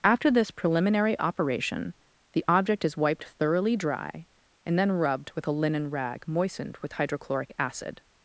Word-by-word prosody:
After 270 +6 +6
this 235 -5 +4
preliminary 200 +7 +2
operation 160 -7 -1 0.4
the - - +1
object 190 +4 +3
is 160 -1 0
wiped 150 +1 +1
thoroughly 180 +10 +1
dry 80 - -4 0.4
and 170 +1 0
then 195 0 +3
rubbed 140 -5 0
with 160 - -7
a - - +2
linen 150 0 0
rag 130 -4 -5
moistened 175 +4 -2
with 145 - -10
hydrochloric 145 -2 -3
acid. - - -4
160 Hz, 155 wpm, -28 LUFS, 145-190 Hz, 0.4 s, After